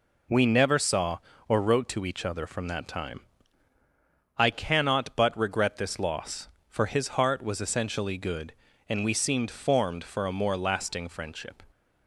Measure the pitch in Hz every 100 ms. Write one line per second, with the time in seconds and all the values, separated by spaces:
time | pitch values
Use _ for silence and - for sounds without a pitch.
0 | _ _ _ 120 123 117 135 147 - 101
1 | 85 82 - - - 107 101 120 120 107
2 | 92 - 90 85 78 - 87 85 - 90
3 | 73 58 _ _ _ _ _ _ _ _
4 | _ _ _ - 117 - - 156 143 135
5 | 123 - 117 110 107 110 104 - 98 -
6 | 92 80 - - - _ _ - 107 143
7 | 131 - 127 135 113 101 101 123 110 -
8 | 98 92 95 82 80 - _ _ _ 107
9 | 107 110 - 131 117 - - 135 95 87
10 | - - 98 95 104 95 92 98 - 90
11 | 85 - 78 - - - - _ _ _